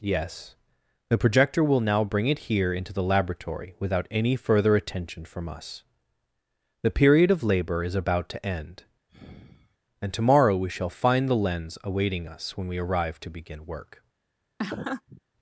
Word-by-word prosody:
"Yes. 100 Hz, -3 st, -5 dB, 0.5 s
The 115 Hz, -, +3 dB
projector 135 Hz, +8 st, +4 dB
will 140 Hz, -4 st, +3 dB
now 105 Hz, -1 st, +2 dB
bring 105 Hz, +1 st, -1 dB
it 145 Hz, 0 st, -1 dB
here 95 Hz, -5 st, +1 dB
into 90 Hz, +2 st, -7 dB
the 95 Hz, -1 st, -3 dB
laboratory 90 Hz, -1 st, -2 dB
without 95 Hz, -2 st, -2 dB
any 115 Hz, +3 st, 0 dB
further 110 Hz, -4 st, +3 dB
attention 85 Hz, -5 st, -5 dB
from 85 Hz, 0 st, -10 dB
us. 75 Hz, -, -12 dB, 1.0 s
The 115 Hz, -, +1 dB
period 150 Hz, +6 st, +7 dB
of 185 Hz, -5 st, +1 dB
labor 90 Hz, -5 st, 0 dB
is 90 Hz, +2 st, -5 dB
about 90 Hz, -2 st, -1 dB
to -, -, -10 dB
end, 85 Hz, -3 st, -7 dB, 1.2 s
and 100 Hz, -1 st, -6 dB
tomorrow 115 Hz, -1 st, +5 dB
we 95 Hz, 0 st, -3 dB
shall 90 Hz, 0 st, -5 dB
find 130 Hz, +7 st, +1 dB
the 125 Hz, -, +3 dB
lens 85 Hz, -5 st, -3 dB
awaiting 95 Hz, -3 st, -3 dB
us 80 Hz, +1 st, -10 dB
when 95 Hz, -2 st, -6 dB
we 90 Hz, 0 st, -5 dB
arrive 85 Hz, -3 st, -3 dB
to 90 Hz, -, -12 dB
begin 80 Hz, -2 st, -15 dB
work." -, -, -13 dB
95 Hz, 155 wpm, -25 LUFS, 90-115 Hz, 1.2 s, period